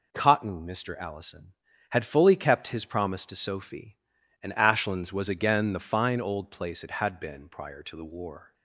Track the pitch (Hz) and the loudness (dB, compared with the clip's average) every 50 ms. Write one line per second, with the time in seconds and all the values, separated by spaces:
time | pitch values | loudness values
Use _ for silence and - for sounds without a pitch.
0 | _ _ _ - - 143 143 - - 104 95 82 80 87 92 - - - 85 - | _ _ _ 4 6 6 6 6 2 -6 -6 -6 -8 -8 -8 -8 -8 -8 -8 -8
1 | 87 82 76 78 - - - 80 - 90 _ _ _ _ _ _ _ _ - 120 | -8 -10 -10 -10 -12 -12 -12 -14 -20 -20 _ _ _ _ _ _ _ _ 0 0
2 | 110 - - 147 175 196 190 190 - 123 123 - - - - 113 - _ - 110 | 0 4 4 8 8 8 8 6 6 4 4 4 2 -6 -6 -6 -6 _ -2 0
3 | 101 95 95 92 - - 98 - - 104 98 98 - - - - - 110 _ _ | 0 0 -2 -6 -8 -8 -6 -6 -4 -4 -4 -6 -8 -12 -14 -14 -14 -18 _ _
4 | _ _ _ _ _ _ _ _ - 101 101 107 110 110 110 107 - 104 95 92 | _ _ _ _ _ _ _ _ -12 -8 0 4 4 4 4 4 0 -2 -2 -4
5 | 90 87 95 98 98 101 98 85 107 107 110 104 107 107 95 87 - - - 110 | -4 -4 -4 -4 -2 -2 -2 0 2 2 2 4 2 0 -2 -4 -4 -2 0 0
6 | 117 123 123 120 104 95 101 101 98 _ - - 95 87 82 - - - - - | 2 0 0 -2 -2 -4 -4 -4 -6 _ -10 -8 -8 -6 -6 -8 -10 -10 -6 -2
7 | 107 101 92 85 82 78 71 69 71 - - - 71 73 69 69 76 - - 80 | -2 -2 -2 -4 -10 -10 -10 -12 -16 -16 -14 -14 -12 -12 -14 -14 -14 -14 -12 -12
8 | 80 78 82 87 87 85 71 73 - _ _ _ | -12 -12 -10 -10 -10 -10 -12 -14 -20 _ _ _